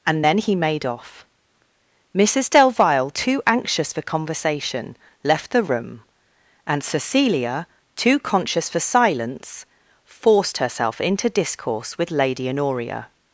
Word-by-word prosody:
And 155 -1 +1
then 155 +6 +4
he 215 -2 +1
made 155 -4 -1
off. 120 -1 -9 0.9
Missus 210 +7 +3
Delvile, 230 - +5
too 255 - -1
anxious 230 - +1
for 155 - -5
conversation, 155 -2 -4 0.3
left 155 +2 0
the 245 - +4
room, 120 - -5 0.6
and 145 -2 -2
Cecilia, 155 - 0 0.3
too 255 +4 +4
conscious 180 - -1
for 170 - -2
silence, 160 - 0 0.4
forced 215 -5 +2
herself 120 -3 -2
into 200 +6 0
discourse 130 - -4
with 170 +1 -2
Lady 130 -3 -1
Honoria. 135 -3 -4
160 Hz, 120 wpm, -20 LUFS, 135-210 Hz, 0.9 s, Delvile